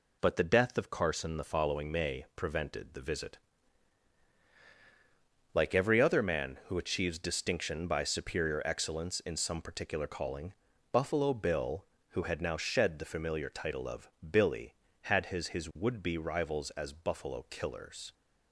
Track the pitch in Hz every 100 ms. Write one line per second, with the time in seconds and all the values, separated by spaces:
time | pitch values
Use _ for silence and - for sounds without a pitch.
0 | _ _ 92 - 85 117 123 - - -
1 | 82 - 80 80 69 80 76 73 76 80
2 | 76 65 - - 82 78 73 - - 67
3 | 67 73 - - _ _ _ _ _ _
4 | _ _ _ _ _ - - - - _
5 | _ _ _ _ _ 85 80 92 98 110
6 | 147 160 98 78 67 65 - 90 - -
7 | 90 82 85 - - 87 - 76 85 76
8 | 73 - - 92 80 76 - 80 - 80
9 | 87 - - 78 - 85 - - 82 78
10 | 73 - 67 67 87 - _ _ _ 120
11 | 143 151 139 120 90 78 64 80 - _
12 | _ - 85 80 82 80 - - 104 76
13 | 78 82 80 78 69 - 80 67 64 60
14 | - _ 80 107 95 58 58 _ _ _
15 | - 98 - 90 - 87 80 82 110 117
16 | 87 82 80 80 82 82 71 - 76 76
17 | - - - 62 - - 80 57 - -
18 | - _ _ _ _